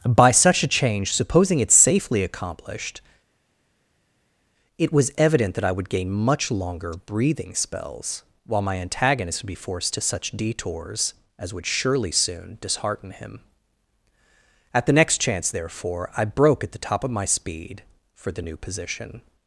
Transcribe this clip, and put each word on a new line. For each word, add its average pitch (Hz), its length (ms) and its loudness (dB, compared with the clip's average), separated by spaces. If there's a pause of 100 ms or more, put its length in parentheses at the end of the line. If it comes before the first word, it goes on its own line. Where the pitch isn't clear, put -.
By 123 240 10
such - 320 6
a 160 40 -2
change, 104 460 0
supposing 180 460 4
it 107 120 2
safely 101 520 4
accomplished, - 760 -8 (1800)
it 160 160 0
was 139 240 4
evident 147 380 4
that 98 80 -2
I 92 80 2
would 95 180 -4
gain 92 220 -2
much 113 400 0
longer 87 420 -4 (120)
breathing 107 500 -2
spells, - 680 -8 (220)
while 107 160 0
my 98 180 -2
antagonist 98 600 -2
would - 60 -10
be 90 80 -8
forced - 380 -6
to 104 80 -6
such - 320 -4
detours 104 800 -4 (260)
as 90 140 -8
would 87 120 -10
surely 131 460 0
soon 90 480 -4
dishearten 101 520 -6
him. 104 320 -16 (1300)
"At 123 140 2
the 147 60 4
next 156 260 4
chance, 95 340 -2
therefore, 87 680 -6
I 113 80 0
broke 139 380 4
at - 80 -8
the - 120 -14
top - 200 -2
of 131 80 -4
my 104 140 -4
speed 90 580 -6 (320)
for - 160 -6
the 87 100 -8
new 82 160 -8
position. 95 680 -10 (240)